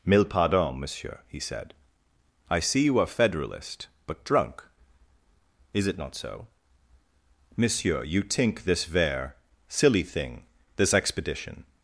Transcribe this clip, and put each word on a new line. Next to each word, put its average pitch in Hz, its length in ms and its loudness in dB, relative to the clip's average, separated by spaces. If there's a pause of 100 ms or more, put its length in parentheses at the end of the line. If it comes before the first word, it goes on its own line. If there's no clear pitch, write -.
"Mille 101 200 6
pardons, 85 540 2
Monsieur," - 480 -10
he - 120 -14
said; - 340 -10 (760)
"I 87 100 2
see - 240 0
you 139 140 4
are 92 80 4
Federalist 80 840 -2 (180)
but - 180 -10
drunk. 101 380 0 (1120)
Is 101 120 0
it 90 120 -2
not 71 160 -8
so? 62 340 -12 (1080)
Monsieur, 101 460 0
you 82 200 0
tink - 420 0
this 87 220 0
ver' 71 480 0 (340)
silly 117 340 4
thing 65 440 -8 (300)
this 98 180 4
expedition." - 680 -4 (200)